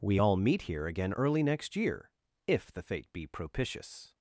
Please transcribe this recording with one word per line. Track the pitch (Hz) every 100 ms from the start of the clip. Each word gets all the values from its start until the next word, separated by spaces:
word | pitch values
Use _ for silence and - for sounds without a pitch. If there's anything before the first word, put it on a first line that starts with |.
"We | 104 98
all | 104 95
meet | 107 190
here | - 78 80
again | 82 92 101
early | 139 156
next | 147 151 -
year | 196 226 73 - _ _ _ -
if | 143 -
the | -
fate | - 85 64
be | 87
propitious. | 78 - 80 - 127 - - - - _